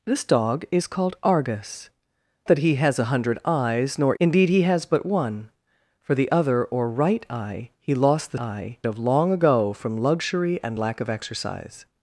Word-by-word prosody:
This 265 Hz, +5 st, -1 dB
dog 115 Hz, +5 st, +1 dB
is 175 Hz, -1 st, +1 dB
called 185 Hz, 0 st, -3 dB
Argus, 120 Hz, -, -1 dB, 0.6 s
that 175 Hz, -4 st, +5 dB
he 155 Hz, -1 st, +2 dB
has 140 Hz, -3 st, +2 dB
a 125 Hz, -, +2 dB
hundred 120 Hz, -2 st, -1 dB
eyes 130 Hz, -3 st, 0 dB
nor 135 Hz, -3 st, +3 dB
indeed 180 Hz, +2 st, +5 dB
he 190 Hz, +1 st, +5 dB
has 175 Hz, -2 st, +1 dB
but 165 Hz, -2 st, 0 dB
one; 110 Hz, -, -3 dB, 0.5 s
for 145 Hz, -, -1 dB
the 135 Hz, -1 st, +1 dB
other, 135 Hz, -7 st, +2 dB
or 120 Hz, -1 st, -2 dB
right 155 Hz, -, 0 dB
eye, 115 Hz, 0 st, -8 dB
he 145 Hz, -, -2 dB
lost 140 Hz, +4 st, +2 dB
the -, -, -5 dB
eye 115 Hz, -1 st, -8 dB
of 110 Hz, -1 st, -4 dB
long 140 Hz, +10 st, +2 dB
ago 135 Hz, -, +3 dB
from 110 Hz, +1 st, -6 dB
luxury 175 Hz, +7 st, 0 dB
and 115 Hz, -1 st, -6 dB
lack 110 Hz, +1 st, -4 dB
of -, -, -5 dB
exercise. 110 Hz, -1 st, -7 dB
135 Hz, 180 wpm, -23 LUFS, 115-170 Hz, 0.6 s, that